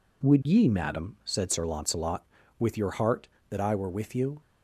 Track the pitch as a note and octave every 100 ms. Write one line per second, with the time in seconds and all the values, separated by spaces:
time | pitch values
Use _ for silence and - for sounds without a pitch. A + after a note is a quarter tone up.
0 | _ _ C#3 C#3+ C#3 G#3+ F3+ F#2+ D2+ D#2+
1 | F2 - - - F2+ - E2 D2+ D2+ F2
2 | D#2+ F#2+ _ _ _ _ A#2 A2 G2 -
3 | A2 B2 - _ _ G2+ G2+ G#2 F#2+ F#2
4 | A2 B2+ C3 D3 _ _